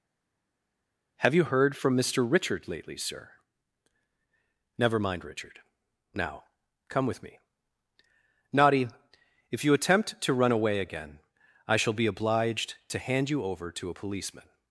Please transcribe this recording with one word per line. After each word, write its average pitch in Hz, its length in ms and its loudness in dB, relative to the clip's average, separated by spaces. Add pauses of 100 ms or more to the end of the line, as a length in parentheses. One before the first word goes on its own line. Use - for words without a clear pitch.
(1200)
"Have 127 120 4
you 170 120 4
heard 139 300 2
from 131 200 0
Mister 127 280 0
Richard 117 460 0
lately, 78 260 -10
sir?" - 380 -10 (1400)
"Never 113 220 2
mind 92 260 -2
Richard, - 360 -14 (520)
now. 78 320 -4 (440)
Come 135 180 0
with - 160 -4
me, - 160 -20 (1120)
Noddy. 135 360 6 (600)
If 123 140 -6
you 147 80 6
attempt 180 480 2
to 131 180 0
run 123 120 4
away 107 280 2
again, 78 420 -8 (460)
I 110 100 2
shall 110 180 0
be 113 100 0
obliged 110 680 -2 (140)
to 107 100 -6
hand 135 320 -2
you 143 120 -2
over 87 280 -6
to - 180 -8
a 82 60 -8
policeman." - 520 -10 (240)